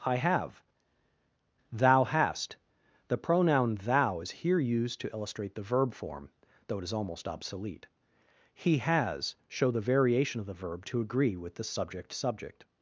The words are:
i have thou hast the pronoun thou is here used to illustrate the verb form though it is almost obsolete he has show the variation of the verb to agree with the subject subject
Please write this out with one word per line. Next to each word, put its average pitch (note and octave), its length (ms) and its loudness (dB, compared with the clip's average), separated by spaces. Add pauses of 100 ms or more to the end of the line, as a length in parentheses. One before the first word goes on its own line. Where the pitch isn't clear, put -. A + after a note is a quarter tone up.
i B2+ 120 0
have B2 480 0 (1080)
thou B2+ 340 6
hast - 520 0 (520)
the A#2+ 80 0
pronoun D3 580 4
thou G#2 460 0
is - 260 -8
here F3+ 140 2
used A#2+ 400 0
to A#2 100 -6
illustrate G#2 460 -8
the G#2+ 60 -8
verb B2 300 2
form C#2+ 380 -10 (380)
though G#2 100 -2
it F#2 60 -6
is F2 80 -6
almost G2+ 340 -4
obsolete F#2 600 -10 (680)
he D#3+ 240 2
has A2+ 560 0 (140)
show B2+ 240 2
the A#2 80 0
variation B2 600 2
of G2 60 -8
the G2 80 -10
verb F2 320 -8
to A#2+ 140 -2
agree A#2 360 0
with F2 200 -10
the F2+ 80 -6
subject F2+ 480 -6
subject G#2+ 520 -6 (180)